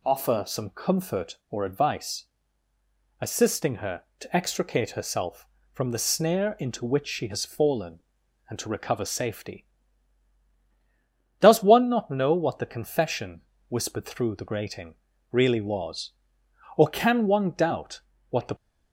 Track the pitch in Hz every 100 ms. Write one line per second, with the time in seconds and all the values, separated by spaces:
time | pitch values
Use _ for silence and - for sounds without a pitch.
0 | 131 135 - 110 95 - 107 - - 185
1 | - 98 87 - _ 104 98 95 147 104
2 | - - - _ _ _ _ _ _ _
3 | _ _ 123 - - - 156 113 101 85
4 | _ _ - 175 180 - 180 131 110 -
5 | - 110 90 - _ _ _ - 127 113
6 | - - 160 180 208 - 127 - 120 143
7 | - - 101 104 - - 151 127 87 80
8 | _ _ _ _ - 107 107 107 - 107
9 | 98 - 123 - - - _ _ _ _
10 | _ _ _ _ _ _ _ _ _ _
11 | _ _ _ _ 196 226 190 233 247 240
12 | - 135 135 175 151 - 117 120 - -
13 | 160 - 95 85 _ _ _ 120 - 113
14 | - - 120 98 - 104 104 - 82 -
15 | _ _ _ 120 127 117 101 101 82 78
16 | - _ _ _ _ _ - - 156 -
17 | 226 240 208 208 190 - 165 101 - -
18 | _ _ _ 123 - 110 _ _ _